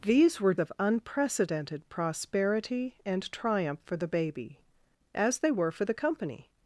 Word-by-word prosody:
These 280 +7 +6
were 190 -1 +5
of 165 - 0
unprecedented 200 - 0
prosperity 210 +9 -1
and 190 0 -2
triumph 185 -10 -1
for 175 - -3
the 175 +1 -3
baby, 155 -5 -3 0.6
as 230 +6 +2
they 315 - +3
were 170 - +1
for 205 +5 -3
the 230 - 0
company. 305 +4 -3
195 Hz, 145 wpm, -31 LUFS, 165-230 Hz, 0.6 s, These